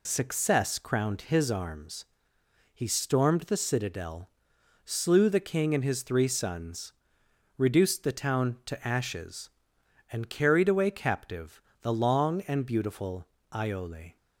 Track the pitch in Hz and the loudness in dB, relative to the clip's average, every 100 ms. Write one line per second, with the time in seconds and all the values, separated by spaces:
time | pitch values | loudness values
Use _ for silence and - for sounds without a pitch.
0 | - - 131 - - 160 101 - - 113 | -4 -4 -2 -2 2 2 2 -6 -2 0
1 | 107 98 - 160 139 101 87 76 80 - | 0 -4 0 2 2 -2 -4 -8 -12 -16
2 | - _ _ _ _ _ _ _ 113 - | -16 _ _ _ _ _ _ _ -2 -2
3 | - 131 143 165 170 208 - 127 104 92 | 2 4 4 2 0 -4 0 0 -2 -6
4 | 85 82 92 _ _ _ _ _ - - | -8 -8 -14 _ _ _ _ _ -8 -4
5 | - 175 214 190 196 160 156 147 135 123 | 4 6 6 2 0 0 2 2 0 -2
6 | - 127 127 - 101 87 85 87 - _ | 0 2 2 0 -4 -6 -8 -12 -14 _
7 | _ _ _ _ _ - 131 143 185 - | _ _ _ _ _ 0 4 6 4 2
8 | 143 131 143 131 127 120 - 139 120 123 | -4 -2 -2 0 0 -2 -10 -8 -2 -2
9 | 123 87 82 - - _ _ _ _ _ | -2 -8 -10 -14 -16 _ _ _ _ _
10 | _ 113 113 - 147 160 185 196 196 196 | _ -8 -8 0 4 6 4 2 0 0
11 | 135 95 - 87 78 - _ _ 120 113 | -2 -2 -4 -12 -12 -18 _ _ -2 2
12 | 120 135 151 180 190 139 127 113 104 - | 2 4 2 -2 -2 -4 0 -2 -2 -6
13 | 98 92 - _ _ 110 110 95 90 80 | -8 -8 -12 _ _ -4 -4 -4 -6 -10
14 | 85 _ _ _ | -16 _ _ _